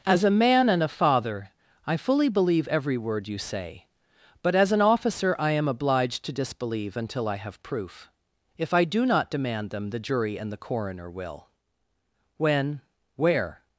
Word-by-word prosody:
As 185 Hz, -1 st, +4 dB
a 205 Hz, -, +6 dB
man 245 Hz, +4 st, +6 dB
and 185 Hz, -6 st, +4 dB
a 155 Hz, -, +3 dB
father, 110 Hz, -8 st, +1 dB, 0.3 s
I 160 Hz, -, 0 dB
fully 270 Hz, -, +2 dB
believe 180 Hz, -, +2 dB
every 145 Hz, -4 st, -1 dB
word 110 Hz, -3 st, -5 dB
you 105 Hz, -1 st, -6 dB
say; 95 Hz, -4 st, -8 dB, 0.5 s
but 180 Hz, +2 st, +1 dB
as 195 Hz, +2 st, +5 dB
an 210 Hz, -1 st, +4 dB
officer, 210 Hz, -4 st, +3 dB
I 155 Hz, 0 st, +1 dB
am 150 Hz, -1 st, +1 dB
obliged 130 Hz, -2 st, 0 dB
to -, -, -6 dB
disbelieve 115 Hz, -6 st, -5 dB
until 115 Hz, 0 st, -4 dB
I 100 Hz, -, -2 dB
have 95 Hz, -, -12 dB
proof. -, -, -9 dB, 0.5 s
If 165 Hz, 0 st, -4 dB
I 175 Hz, 0 st, +5 dB
do 220 Hz, +9 st, 0 dB
not 235 Hz, -, +2 dB
demand 120 Hz, -8 st, -4 dB
them, 105 Hz, -1 st, -7 dB
the 120 Hz, -, -6 dB
jury 110 Hz, -3 st, -2 dB
and 110 Hz, -1 st, -8 dB
the 105 Hz, -, -9 dB
coroner 95 Hz, -8 st, -7 dB
will." 90 Hz, 0 st, -11 dB, 0.9 s
"When? 145 Hz, -2 st, 0 dB, 0.3 s
Where?" 165 Hz, +5 st, 0 dB
135 Hz, 175 wpm, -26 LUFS, 110-180 Hz, 0.9 s, a